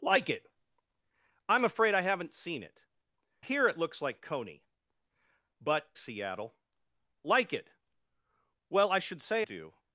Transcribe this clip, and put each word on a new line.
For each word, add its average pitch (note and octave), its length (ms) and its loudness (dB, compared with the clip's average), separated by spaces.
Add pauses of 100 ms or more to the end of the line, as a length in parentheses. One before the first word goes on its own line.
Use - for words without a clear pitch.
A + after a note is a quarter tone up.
"Like F#3+ 280 4
it! A2 200 -6 (960)
I'm A#3+ 160 4
afraid A3 300 2
I F#3+ 80 4
haven't F3+ 320 -2
seen D3+ 300 -8
it. - 220 -20 (540)
Here C4 280 0
it D#3+ 100 0
looks E3 240 -2
like C3+ 200 -4
Coney. G#2+ 440 -8 (960)
But D3 360 0
Seattle. G#2 560 -8 (720)
Like G#3+ 280 2
it! - 200 -8 (1000)
Well, G3 220 4
I F#3+ 80 4
should E3+ 220 -6
say A3 240 -2
do!" E2 320 -8 (220)